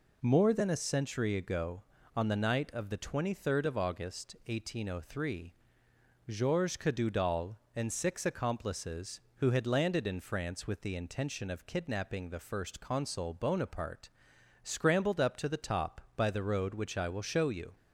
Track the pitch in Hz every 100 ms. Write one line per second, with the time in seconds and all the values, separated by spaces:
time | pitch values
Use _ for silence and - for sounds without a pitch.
0 | _ _ 123 143 214 220 202 156 - 139
1 | 139 - 110 101 87 90 82 90 - -
2 | - - 110 104 107 127 147 117 101 101
3 | - 143 180 196 147 139 147 123 90 87
4 | 90 - - - - 113 - 117 104 87
5 | 80 139 151 90 85 _ _ _ _ _
6 | _ _ - 104 127 165 180 - 160 123
7 | 117 107 90 85 90 110 _ 117 113 -
8 | 180 - 175 - 120 120 107 - 87 82
9 | 92 - _ _ 131 127 117 127 170 180
10 | 104 92 - 101 87 92 - 101 101 90
11 | 87 - 147 - 98 90 - - 165 104
12 | 95 98 90 85 - 104 90 - - 131
13 | 143 - 85 85 123 185 139 - 82 -
14 | - _ - - - _ - - 160 180
15 | 196 185 127 - 147 151 - 101 80 -
16 | - - 107 101 98 101 95 104 104 -
17 | 87 95 104 165 156 92 82 - _